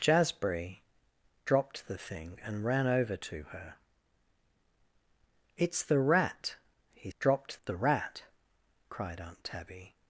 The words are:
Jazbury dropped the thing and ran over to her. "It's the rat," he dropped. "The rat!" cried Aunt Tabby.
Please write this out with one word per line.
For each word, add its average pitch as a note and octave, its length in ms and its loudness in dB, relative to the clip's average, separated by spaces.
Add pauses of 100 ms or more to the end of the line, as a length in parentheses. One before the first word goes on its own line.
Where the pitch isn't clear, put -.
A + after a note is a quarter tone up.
Jazbury F#2+ 800 2 (640)
dropped - 420 0
the G2 100 -6
thing F2 460 -10
and G#2 220 -6
ran C3 220 2
over B2+ 280 2
to D#2 360 -10
her. F2 240 -14 (1800)
"It's - 260 0
the D3 160 4
rat," D3 580 2 (360)
he - 260 -12
dropped. - 440 2
"The F#2 120 -4
rat!" B2+ 480 0 (640)
cried F2 300 -6
Aunt E2+ 240 -12
Tabby. F#2 520 -12 (140)